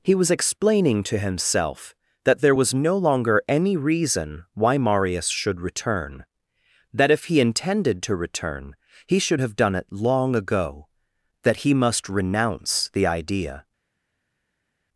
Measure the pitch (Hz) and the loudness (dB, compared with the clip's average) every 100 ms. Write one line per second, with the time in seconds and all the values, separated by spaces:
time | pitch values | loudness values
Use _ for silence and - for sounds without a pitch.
0 | - 190 170 175 - - 208 214 165 107 | 4 2 4 2 0 0 2 4 4 2
1 | 98 113 101 90 - 101 78 69 - _ | 0 -4 -2 -4 -2 0 -2 -6 -18 _
2 | _ _ - 127 147 135 120 131 156 196 | _ _ 0 4 4 4 2 2 0 0
3 | 170 131 117 107 - 147 190 180 139 165 | 2 2 2 0 2 0 0 0 -2 -2
4 | 156 92 76 76 - 101 113 139 117 101 | 0 -2 -4 -10 -14 -2 0 2 2 2
5 | 95 90 - - 107 90 90 - - 98 | 0 -2 -4 -4 -4 -4 -6 -6 -4 -4
6 | 73 67 - _ _ _ _ _ _ 110 | -6 -12 -20 _ _ _ _ _ _ 0
7 | 139 151 - 160 120 110 180 208 147 90 | 2 2 2 2 4 0 -2 0 0 -2
8 | - 92 85 - 85 71 69 - _ - | -4 -4 -4 -6 -6 -8 -12 -18 _ -20
9 | - 190 - 156 127 104 107 92 - 98 | -2 0 2 0 -2 0 2 0 -4 -2
10 | 113 131 131 120 98 101 80 71 - _ | 0 2 2 -2 0 -2 -2 -8 -20 _
11 | _ _ _ _ 120 110 143 139 120 - | _ _ _ _ 0 0 0 2 2 0
12 | - 98 92 104 113 73 - - - 98 | -4 -2 0 0 -2 -4 -6 -6 -4 0
13 | 92 85 80 98 76 69 _ _ _ _ | 0 -2 -4 -6 -6 -10 _ _ _ _
14 | _ _ _ _ _ _ _ _ _ | _ _ _ _ _ _ _ _ _